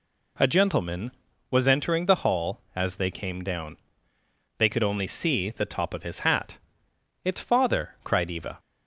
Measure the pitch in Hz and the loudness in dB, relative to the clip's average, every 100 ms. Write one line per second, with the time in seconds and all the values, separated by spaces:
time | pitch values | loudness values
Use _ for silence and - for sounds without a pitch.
0 | _ _ _ - 135 170 196 143 87 87 | _ _ _ 0 2 4 4 2 0 -2
1 | 107 - _ _ _ 127 127 139 156 165 | -4 -8 _ _ _ 2 4 2 2 -2
2 | 175 185 - 90 85 - _ - 92 - | 2 2 2 2 -2 -6 _ -2 -2 0
3 | 95 - 95 90 92 87 78 73 _ _ | -2 -2 -6 -4 -4 -4 -6 -12 _ _
4 | _ _ _ _ _ _ 110 117 104 101 | _ _ _ _ _ _ 2 4 0 0
5 | 95 - 165 120 92 - 104 - 85 - | -4 -2 -2 0 -2 -4 -4 -2 -4 -4
6 | 87 - 160 147 - - _ _ _ _ | -6 -2 0 0 -4 -18 _ _ _ _
7 | _ _ 185 185 - 240 254 92 78 - | _ _ -6 -6 0 2 2 0 -4 -12
8 | - 98 87 82 57 - _ _ | -2 0 0 -6 -8 -12 _ _